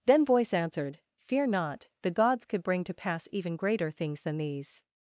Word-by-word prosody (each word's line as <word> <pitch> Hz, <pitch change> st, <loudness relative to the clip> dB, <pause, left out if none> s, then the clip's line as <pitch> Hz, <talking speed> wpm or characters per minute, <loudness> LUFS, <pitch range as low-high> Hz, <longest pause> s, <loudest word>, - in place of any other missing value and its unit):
Then 290 Hz, +5 st, +8 dB
voice 245 Hz, -5 st, +4 dB
answered: 165 Hz, -4 st, -1 dB, 0.2 s
"Fear 275 Hz, +2 st, 0 dB
not! 175 Hz, -, -1 dB
the 185 Hz, -, 0 dB
gods 235 Hz, +5 st, +4 dB
could 210 Hz, -6 st, -3 dB
bring 180 Hz, 0 st, +1 dB
to 185 Hz, -, -5 dB
pass 165 Hz, -2 st, -4 dB
even 180 Hz, -4 st, -3 dB
greater 195 Hz, -2 st, 0 dB
things 155 Hz, -1 st, -5 dB
than 155 Hz, -1 st, -3 dB
these. 145 Hz, -2 st, -6 dB
180 Hz, 190 wpm, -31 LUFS, 155-220 Hz, 0.2 s, Then